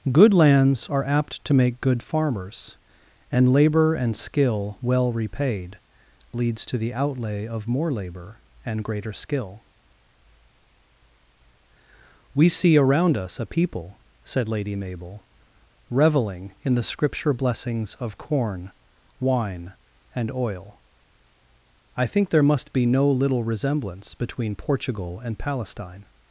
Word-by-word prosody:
Good 200 - +9
lands 135 -7 +6
are 140 -2 0
apt 145 +2 -2
to - - +1
make 125 -2 +3
good 125 -3 +1
farmers, 125 -13 -4 0.5
and 125 0 +5
labor 155 +3 +5
and 120 -7 -1
skill 110 -4 -1
well 125 0 +1
repaid, 110 -4 -4 0.6
leads 120 -2 -2
to 125 - -3
the 115 +2 -3
outlay 120 -6 -3
of 115 -1 -7
more 145 +7 -1
labor 95 -3 -8 0.3
and 110 -1 -4
greater 110 0 -6
skill."" 110 -6 -6 2.7
We 155 +5 +7
see 165 -2 +6
around 145 +4 +4
us 95 -1 -6
a 115 - -3
people," 100 - -3 0.2
said 115 - -2
Lady 105 -2 -4
Mabel, 95 0 -10 0.7
"reveling 120 - +2
in 130 - +2
the 120 -1 +1
Scripture 150 +4 0
blessings 120 -3 -3
of 115 -5 -7
corn, 105 - -3 0.5
wine, 105 -9 -2 0.4
and 115 -3 -3
oil. 105 -5 -6 1.2
I 125 0 0
think 200 - 0
there 155 - +5
must 145 -2 +2
be 125 -2 +2
no 135 +3 +4
little 135 -3 +2
resemblance 115 -4 -4
between 115 -3 -5
Portugal 100 -8 -4
and 115 -2 -7
Palestine." 105 -8 -7
120 Hz, 125 wpm, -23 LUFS, 105-140 Hz, 2.7 s, Good